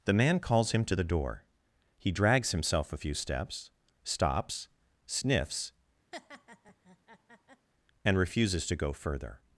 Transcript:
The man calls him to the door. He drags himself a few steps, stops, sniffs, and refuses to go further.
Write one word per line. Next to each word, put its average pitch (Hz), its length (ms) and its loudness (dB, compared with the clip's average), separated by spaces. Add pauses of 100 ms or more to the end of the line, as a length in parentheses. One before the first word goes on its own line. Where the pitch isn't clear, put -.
The 101 80 4
man 143 260 4
calls 117 320 2
him 113 140 2
to 95 100 0
the 92 100 2
door. 78 400 -2 (560)
He 95 140 0
drags 110 400 4
himself 80 400 -2
a 73 40 -8
few 73 200 -6
steps, - 560 -6 (340)
stops, - 640 -4 (380)
sniffs, - 680 -2 (2250)
and 95 140 2
refuses 92 500 2
to 87 80 -2
go 76 160 -2
further. 69 500 -8 (160)